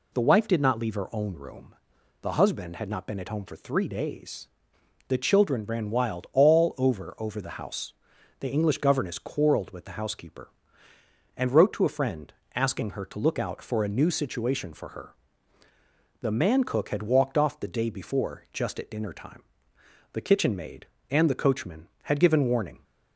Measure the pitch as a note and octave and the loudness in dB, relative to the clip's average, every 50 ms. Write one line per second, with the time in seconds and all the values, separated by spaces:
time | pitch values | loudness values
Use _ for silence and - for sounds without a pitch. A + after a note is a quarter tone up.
0 | _ _ _ B2 A#2 C3 E3 G#3+ A3 - F#3+ D3+ C#3+ C3+ A#2 A2 A#2 A2+ G2+ G#2+ | _ _ _ 0 4 6 6 6 6 2 2 4 4 2 2 2 -2 -2 -2 -4
1 | F#2+ - - A2 G#2 G#2 F2 - C#2+ C2 - A#2 B2+ - - _ _ _ _ _ | -6 -4 -4 -4 -4 -4 -6 -8 -10 -12 -12 -14 -16 -18 -20 _ _ _ _ _
2 | _ _ _ _ - F#2+ F2+ G#2+ F3+ G#3+ D#3 G2+ F2+ E2+ F2 - G2 F#2+ G#2 F#2+ | _ _ _ _ -6 -2 2 4 4 4 2 -4 -8 -8 -8 -8 -6 -6 -6 -6
3 | - - G#2+ G2 F#2 - A2 G#2 G2 - F2 - _ - B2+ F#3 G#3 A#2 G2 G2+ | -6 -6 -6 -6 -6 -6 -6 -6 -6 -8 -14 -16 _ -2 -2 -2 -2 -2 -4 -4
4 | C#3+ D#3+ - - - - - - - _ _ _ _ _ _ _ _ _ _ _ | -4 -4 -6 -10 -14 -14 -14 -14 -16 _ _ _ _ _ _ _ _ _ _ _
5 | _ _ C3 B2+ - - - G3+ G#3 - C#3 A2+ G#2 G2+ A2+ A#2 G#2+ G#2 G#2+ B2 | _ _ -2 0 2 4 4 4 4 4 2 -2 -2 -4 -4 -4 -2 -2 0 0
6 | B2 A2+ F2+ F2 - - _ C3+ C#3+ D3+ D#3+ E3 E3 F3 - - B2+ C3 A#2+ G2 | 0 0 -2 -6 -10 -2 _ 6 8 8 8 6 4 2 0 2 2 2 2 0
7 | F2+ F2 - - A2 A2 F#2+ G#2+ F2+ F2 - - - - - - - - _ _ | -6 -12 -8 -6 -6 -6 -4 -6 -8 -8 -10 -10 -10 -8 -8 -10 -10 -12 _ _
8 | _ _ _ _ - _ _ _ C#3 B2+ A#2+ D3 E3 D#3+ C3+ - - C#3 C#3 C3+ | _ _ _ _ -20 _ _ _ -6 -2 0 2 2 2 0 2 2 2 2 2
9 | G2+ F2+ - - _ - - - D3+ D3+ C#3+ A2+ F#2 - - F2+ - - - - | 0 -4 -8 -10 _ -8 -2 0 2 4 4 2 0 -4 -10 -14 -12 -10 -8 -6
10 | A2 A2 - - - E2 _ B1+ A#1+ _ _ _ _ _ _ _ - - - _ | -6 -6 -6 -10 -12 -16 _ -16 -18 _ _ _ _ _ _ _ -20 -20 -20 _
11 | _ _ _ _ _ _ _ - B2+ B2 B2 D3+ F#3 G#3+ - - G3 D#3 - - | _ _ _ _ _ _ _ -4 -2 4 8 6 6 6 4 0 -2 0 0 -2
12 | C#3 A2+ F2+ D#2 D2 - _ _ _ _ _ B2 C3 C3 - - A#2+ G2+ - - | -2 -2 -2 -6 -10 -14 _ _ _ _ _ -2 -2 0 0 -2 -6 -4 -6 -8
13 | F#2+ - - G#2+ A2 D#3 D#3+ - A2 F2+ F#2+ - - - B2+ A2 G#2 G2+ G2+ A#2 | -10 -8 -8 -2 -2 0 0 0 -4 -4 -6 -10 -6 -4 -2 -2 0 0 0 0
14 | D3 F3 - - D3+ B2 - A#2+ A2 B2 C#3 - - F2 D2+ - - - - - | 0 0 0 -2 -6 -4 -4 -4 -2 -2 -2 -2 -6 -10 -12 -12 -14 -12 -12 -14
15 | - - _ _ _ _ _ _ _ _ _ _ _ _ _ _ _ _ _ _ | -16 -16 _ _ _ _ _ _ _ _ _ _ _ _ _ _ _ _ _ _
16 | _ _ _ _ - A2+ G#2+ A#2 D3+ G3+ B3+ C4+ B3+ - - A2 F#2+ - - G2+ | _ _ _ _ -4 -2 0 2 2 2 2 2 0 0 -2 -4 -2 -2 -6 -6
17 | G2+ G2+ B2+ C3 C3 - - D3 D3+ D3+ - _ - F#2+ - A#2+ A2+ A#2 F#2 F#2+ | -2 2 2 2 2 2 2 0 0 0 -2 _ -8 -6 -2 -2 -2 -2 -4 -6
18 | - - C3+ C3+ A2 D#2+ D2 - - _ - - B2 A2 - - - _ - G#2+ | -8 -4 -2 -2 -2 -2 -6 -10 -18 _ -6 -4 -4 -4 -4 -8 -8 _ -6 -6
19 | A2 F#2+ - - - D#2 - - _ _ _ _ _ _ _ _ _ - _ _ | -6 -6 -8 -10 -14 -16 -16 -18 _ _ _ _ _ _ _ _ _ -20 _ _
20 | _ _ - A#2 - - G3 - - C3+ G#2 F2 D#2+ C2+ C2+ C2+ - _ _ _ | _ _ -10 -8 2 2 2 2 4 -2 -2 -2 -6 -10 -12 -14 -18 _ _ _
21 | _ _ C3+ D3+ E3 D#3 B2 - - C#3 C3 - - F2+ E2 - - _ _ _ | _ _ 2 4 4 4 2 4 2 2 2 2 -4 -10 -12 -12 -16 _ _ _
22 | _ - D3 C#3+ E3+ E3 D#3 D3+ C3+ A#2+ B2 A#2 G2+ D#2+ - - _ _ _ _ | _ -2 2 4 4 4 4 4 2 2 0 0 -2 -4 -10 -16 _ _ _ _
23 | _ _ _ | _ _ _